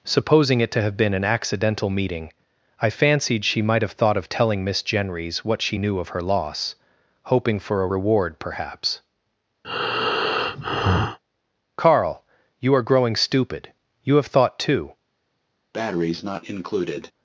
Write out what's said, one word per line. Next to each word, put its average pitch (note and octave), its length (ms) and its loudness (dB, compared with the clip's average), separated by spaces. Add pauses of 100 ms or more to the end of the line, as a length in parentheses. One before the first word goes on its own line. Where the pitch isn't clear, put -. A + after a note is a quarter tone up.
'Supposing C3 580 4
it A2+ 100 0
to A#2 100 0
have G#2 160 0
been G#2 160 2
an F#2+ 100 0
accidental G#2+ 640 0
meeting, F2 420 -4 (480)
I A2+ 100 2
fancied C#3 560 2
she - 160 0
might A2 220 2
have G2 80 -4
thought G#2+ 260 2
of F#2 100 -4
telling G#2+ 360 0
Miss G2 180 -2
Jenrys F2 580 -4
what A2 220 -2
she - 160 -2
knew G2 240 0
of E2+ 100 -6
her F2+ 120 -4
loss, F2 540 -2 (480)
hoping A#2 360 2
for G2 240 0
a F#2+ 40 0
reward, F#2+ 520 0
perhaps.' - 640 -8 (2750)
'Carl, A2 480 2 (360)
you C3 160 4
are B2+ 60 2
growing A#2+ 340 2
stupid! - 540 -2 (340)
You C#3 120 2
have C#3 100 2
thought - 320 2
too F#2+ 360 -2 (2250)